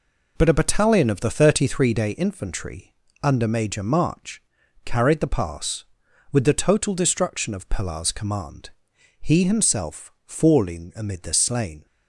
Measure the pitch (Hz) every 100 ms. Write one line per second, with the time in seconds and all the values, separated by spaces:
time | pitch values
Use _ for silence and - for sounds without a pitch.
0 | _ _ _ _ 160 151 - - 214 214
1 | 120 101 117 - 151 - 135 - 131 113
2 | 107 - 190 - 95 - - - _ _
3 | _ _ 143 131 113 113 110 107 101 156
4 | 135 - - - _ _ _ _ - 120
5 | 127 156 - - 85 71 - - _ _
6 | _ _ - 143 127 143 - 208 - 180
7 | 175 - 180 - - 98 - - 92 80
8 | 82 - 101 104 76 - - _ _ _
9 | _ _ - 160 185 220 175 113 80 -
10 | - _ _ - 160 147 92 85 85 110
11 | 104 95 - - - 120 101 76 _ _